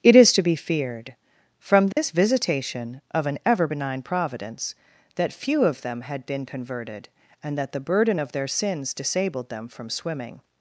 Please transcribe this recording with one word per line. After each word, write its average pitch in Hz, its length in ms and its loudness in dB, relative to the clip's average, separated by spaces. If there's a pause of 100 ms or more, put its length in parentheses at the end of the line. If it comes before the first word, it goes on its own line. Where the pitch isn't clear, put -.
It 233 120 10
is 247 180 10
to - 80 2
be 170 140 2
feared, 127 580 -6 (460)
from 196 300 4
this 311 200 -2
visitation 143 920 0 (100)
of 151 160 -2
an 143 180 -2
ever 185 220 4
benign 139 360 -4
Providence, 127 720 -6 (420)
that 175 160 -2
few 285 320 0
of 151 160 0
them 120 220 -6
had 131 220 -10
been 139 200 -6
converted, 120 640 -10 (340)
and 147 160 -4
that 139 140 -4
the 139 80 -4
burden 190 400 2
of 143 120 -4
their 135 160 -4
sins 160 460 -4
disabled 147 560 -4
them 113 180 -8
from 120 220 -14
swimming. 135 520 -8 (200)